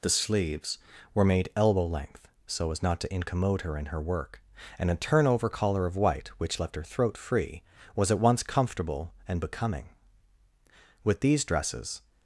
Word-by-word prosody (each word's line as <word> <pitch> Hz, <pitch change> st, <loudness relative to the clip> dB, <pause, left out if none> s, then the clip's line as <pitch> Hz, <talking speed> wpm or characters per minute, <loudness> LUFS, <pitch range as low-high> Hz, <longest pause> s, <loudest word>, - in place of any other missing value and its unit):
The -, -, -1 dB
sleeves 90 Hz, -8 st, +1 dB, 0.3 s
were 100 Hz, -, +5 dB
made 95 Hz, -1 st, +3 dB
elbow 105 Hz, -4 st, +5 dB
length, 85 Hz, -4 st, -7 dB, 0.2 s
so 80 Hz, -1 st, -2 dB
as 80 Hz, -, -5 dB
not 85 Hz, -2 st, +1 dB
to -, -, -5 dB
incommode 95 Hz, +1 st, 0 dB
her 80 Hz, -5 st, -5 dB
in 75 Hz, 0 st, -6 dB
her 80 Hz, +1 st, -5 dB
work, 85 Hz, -2 st, -5 dB, 0.4 s
and 90 Hz, -, +1 dB
a 85 Hz, -, +2 dB
turnover 120 Hz, -, +4 dB
collar 100 Hz, -4 st, 0 dB
of 90 Hz, +1 st, -3 dB
white 105 Hz, +1 st, +1 dB
which -, -, -2 dB
left -, -, -4 dB
her 75 Hz, -, -6 dB
throat 85 Hz, -, 0 dB
free -, -, -2 dB, 0.3 s
was 100 Hz, -2 st, +3 dB
at 110 Hz, -, +3 dB
once 120 Hz, +1 st, +6 dB
comfortable 90 Hz, -9 st, -2 dB
and 90 Hz, -1 st, -2 dB
becoming. 100 Hz, -, -4 dB, 1.1 s
With 105 Hz, -1 st, +2 dB
these 145 Hz, +1 st, +4 dB
dresses -, -, -2 dB
95 Hz, 170 wpm, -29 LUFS, 85-105 Hz, 1.1 s, once